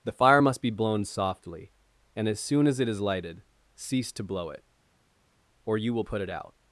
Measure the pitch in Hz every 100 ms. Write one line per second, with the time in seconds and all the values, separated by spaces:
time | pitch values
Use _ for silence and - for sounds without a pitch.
0 | 113 - 127 143 139 127 120 107 110 107
1 | 101 - 95 92 - 85 90 _ _ _
2 | _ - 110 104 - 147 147 131 120 101
3 | 101 95 87 80 _ _ _ - - 131
4 | 120 - 101 95 82 71 _ _ _ _
5 | _ _ _ _ _ _ - 110 113 117
6 | 107 107 95 85 - _ _